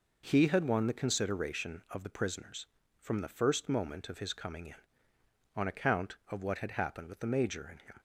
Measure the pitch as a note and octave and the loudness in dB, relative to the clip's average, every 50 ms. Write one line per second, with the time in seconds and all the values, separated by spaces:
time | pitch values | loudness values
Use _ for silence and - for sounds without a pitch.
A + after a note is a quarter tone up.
0 | _ _ _ _ - - - C#3 D#3+ D3+ F#3 F#3 E3 C3+ A2+ A2 A2 A#2 - - | _ _ _ _ -2 4 6 6 8 8 6 2 4 4 4 4 4 2 0 0
1 | - B2+ - - G#2+ F#2+ G2+ F2 D#2+ D2 D#2+ - - F2+ D#2+ E2+ - _ - F#2+ | 0 0 2 2 0 0 0 0 -2 -2 -2 -6 -6 -6 -8 -10 -12 _ -10 -8
2 | F#2+ - _ - A2 F#2+ - - - - - - - _ _ _ _ _ _ _ | -8 -8 _ 0 0 0 0 -4 -10 -12 -12 -14 -14 _ _ _ _ _ _ _
3 | - - A2 G#2 F2 - - - A#2+ B2+ D3+ - - - C3+ A#2+ F2+ D2+ C#2+ F2+ | -4 -2 -2 -2 -2 -4 -2 2 4 4 4 2 0 0 0 0 0 -2 -6 -10
4 | - - F2+ - G#2 F#2 - - - F2+ E2 E2 F2 D#2+ D#2+ - _ _ _ _ | -10 -10 -10 -8 -6 -6 -6 -6 -6 -8 -8 -8 -10 -12 -14 -18 _ _ _ _
5 | _ _ _ _ _ _ _ _ _ _ _ G#2+ G2 F#2+ - - - C#3 A2+ F2+ | _ _ _ _ _ _ _ _ _ _ _ -2 -2 -2 -2 2 2 4 4 4
6 | F#2 - - _ _ - G#2+ G2+ F#2+ G2 G2 - - G#2+ - - F#2 C#2+ - - | 2 -4 -8 _ _ -8 -6 -4 -2 -2 -2 -2 -4 -4 -2 -2 -2 -2 -2 -8
7 | E2+ E2 F#2+ _ - A2+ B2 C3+ B2+ G2+ F#2 E2 D2 E2 E2+ C#2+ - - - - | -10 -10 -8 _ -2 0 2 2 2 0 -2 -6 -10 -12 -16 -18 -18 -20 -20 -20